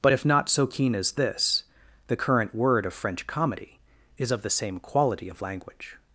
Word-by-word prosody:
But 135 -1 +7
if 135 -1 +2
not 145 -1 +4
so 140 -3 +5
keen 130 -4 0
as 95 -2 0
this, - - +2 0.4
the - - 0
current - - +1
word 115 -2 +2
of 90 - -5
French - - -6
comedy - - -4 0.4
is 130 -1 -2
of 120 -5 -1
the 105 - -6
same 100 -2 -1
quality 140 -7 0
of 95 - -13
language. 95 -1 -10
120 Hz, 195 wpm, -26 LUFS, 95-135 Hz, 0.4 s, But